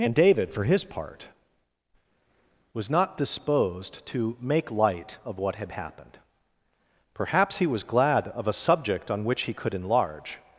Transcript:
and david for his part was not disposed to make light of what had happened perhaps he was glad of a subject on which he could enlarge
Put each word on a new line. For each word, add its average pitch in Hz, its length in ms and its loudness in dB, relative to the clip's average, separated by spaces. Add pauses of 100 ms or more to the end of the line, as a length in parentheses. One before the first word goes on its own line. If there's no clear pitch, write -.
and 123 140 0
david 175 360 6
for 104 120 -2
his 170 200 2
part - 440 -10 (1400)
was 107 160 -6
not 180 300 0
disposed 110 880 -2
to 117 340 -4
make 139 320 0
light 104 540 0
of 101 120 -8
what 95 180 -2
had 92 160 -8
happened 76 480 -12 (920)
perhaps 180 460 0
he 185 80 4
was 120 180 0
glad 123 440 2
of 107 200 -4
a 104 60 0
subject 131 560 0
on 107 160 -2
which 123 160 0
he - 100 -4
could 107 220 -4
enlarge 90 640 -2 (220)